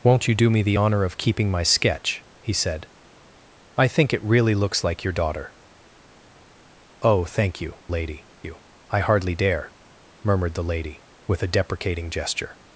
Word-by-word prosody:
"Won't 125 0 +5
you 115 - +3
do 115 +2 +5
me 110 -1 +4
the 105 0 +2
honor 105 -1 +3
of 90 -2 -3
keeping 110 -3 0
my 90 -2 -1
sketch?" - - +3 0.2
he - - -4
said. - - -1 0.9
"I 130 - +6
think 150 0 +2
it - - 0
really 110 0 +4
looks 100 +1 0
like 85 0 -2
your 95 - -2
daughter." 80 -2 -4 1.5
"Oh, 105 -6 +4
thank 95 +1 -2
you, - - -8
lady 80 -2 -6 0.2
you; - - -12 0.3
I 105 - +1
hardly 95 -3 +2
dare," 95 +3 -1 0.5
murmured 95 -5 0
the 90 -1 -4
lady, 80 -3 -6 0.2
with - - -2
a 95 - -1
deprecating 90 -3 -2
gesture. - - -4
100 Hz, 165 wpm, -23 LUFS, 85-110 Hz, 1.5 s, I